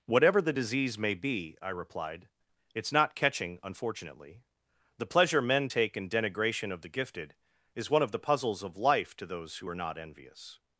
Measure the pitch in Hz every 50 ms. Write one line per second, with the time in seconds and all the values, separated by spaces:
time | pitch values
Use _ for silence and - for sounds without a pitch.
0 | _ - 117 127 151 170 190 208 165 165 143 135 123 104 120 135 135 127 107 107
1 | 107 104 101 90 87 139 127 101 85 80 - _ 82 95 92 87 85 _ - 90
2 | 80 78 80 87 87 _ _ _ _ _ _ _ _ _ _ 117 - - 139 151
3 | 151 - _ - 147 139 - - 98 87 87 - - 98 92 - 127 113 110 -
4 | 90 78 65 69 76 73 87 120 _ _ _ _ _ _ _ _ _ _ _ -
5 | 117 - - 170 180 170 165 143 123 120 131 139 139 127 - 120 113 104 - 110
6 | 98 90 107 113 110 104 87 101 107 113 110 - - 101 92 85 80 82 - 131
7 | 131 - - 90 78 73 - _ _ _ _ _ _ _ _ 120 110 - 143 151
8 | 147 110 101 107 - - 147 131 131 117 101 87 98 95 80 95 113 139 143 117
9 | 90 - - - 98 82 92 87 82 78 - - 92 87 85 87 87 80 80 82
10 | 80 78 71 71 67 64 67 - - - - _ _ _ _